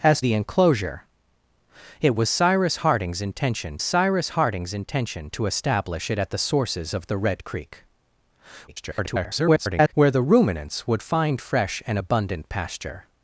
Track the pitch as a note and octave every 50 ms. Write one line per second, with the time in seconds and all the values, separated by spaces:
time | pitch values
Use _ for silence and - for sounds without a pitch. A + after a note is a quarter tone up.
0 | - D#3 D#3 - C3 B2 A2 G#2+ G#2 - - F#3+ F#3 F3 C#3 G2+ G2 D#2+ C#2 -
1 | _ _ _ _ _ _ _ _ _ _ _ _ _ _ _ - - - - _
2 | - C#3+ A#2 G#2 A#2 - - - F3 F3 F#3+ F#3+ F#3 E3 - - - D#3+ C3+ G#2+
3 | F#2+ F2 F2 F2+ G2+ G2 - - C#3 C3 A2+ - - E2+ F2+ F2 - - - F3
4 | F#3 F#3+ F#3+ F#3 E3 - - E3+ D3+ A#2+ G2 F2+ F2 F2+ G#2 G2+ G2 - - F3
5 | - - - F2 D2+ D2+ - - A2+ G2 - - - C#3+ B2 G2+ - - E2+ E2
6 | - - A2+ G2+ F#2+ - - F#2 - - - C#3+ B2 - - F2+ D#2+ D#2+ - F#2+
7 | F2 - G#2+ G2 G2+ G#2 F#2 - - - - F#2 - _ - - _ _ _ _
8 | _ _ _ _ _ _ _ _ _ - - - - - - - - - - -
9 | F#2+ - - F#2+ F2 D#2+ - - D#3+ E3+ D#3 D3+ - G2 F2+ D#3+ D3+ - - D3+
10 | C#3+ C#3+ C3 C3 B2 C#3 G#3 B3 G#3+ A2+ F2 D#2 D2 C#2+ - - - - A2+ G#2+
11 | - - E3 D#3+ D#3+ D3+ C#3 B2 - - - B2+ G#2 F#2 - - - - A2 G2+
12 | F#2 - A#2+ A2+ G#2 F#2 G2 F2 - _ - G2+ E2+ - - - - - - G2
13 | - _ _ _